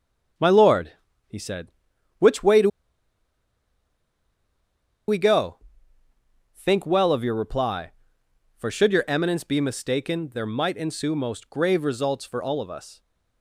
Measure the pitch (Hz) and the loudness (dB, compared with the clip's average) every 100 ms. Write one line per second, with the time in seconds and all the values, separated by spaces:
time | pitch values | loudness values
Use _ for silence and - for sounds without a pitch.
0 | _ _ _ _ 165 202 208 104 82 _ | _ _ _ _ 4 8 6 4 -2 _
1 | _ _ _ 104 - 92 85 _ _ _ | _ _ _ -14 -10 -12 -12 _ _ _
2 | _ _ 208 - 190 220 202 _ _ _ | _ _ 2 4 4 4 4 _ _ _
3 | _ _ _ _ _ _ _ _ _ _ | _ _ _ _ _ _ _ _ _ _
4 | _ _ _ _ _ _ _ _ _ _ | _ _ _ _ _ _ _ _ _ _
5 | - 202 202 196 95 - - _ _ _ | -4 0 2 2 0 -10 -20 _ _ _
6 | _ _ _ _ _ _ - 196 151 185 | _ _ _ _ _ _ -2 -2 2 0
7 | 185 139 120 110 107 131 123 92 82 _ | 2 0 -2 -4 -4 -2 -2 -4 -10 _
8 | _ _ _ _ _ _ 113 - 208 185 | _ _ _ _ _ _ -10 0 2 2
9 | - 147 175 170 - 143 139 - - 131 | 0 -2 -2 -4 -2 -2 -2 -6 -4 -4
10 | 143 165 156 117 110 113 170 - 160 - | -4 -8 -6 -8 -6 -4 -4 -4 -8 -6
11 | 147 156 123 107 _ 139 175 185 147 117 | -6 -4 -6 -8 _ -4 0 0 -2 -4
12 | 139 135 - 123 123 147 95 78 - - | -4 -4 -8 -8 -6 -6 -8 -14 -16 -20
13 | _ _ _ _ | _ _ _ _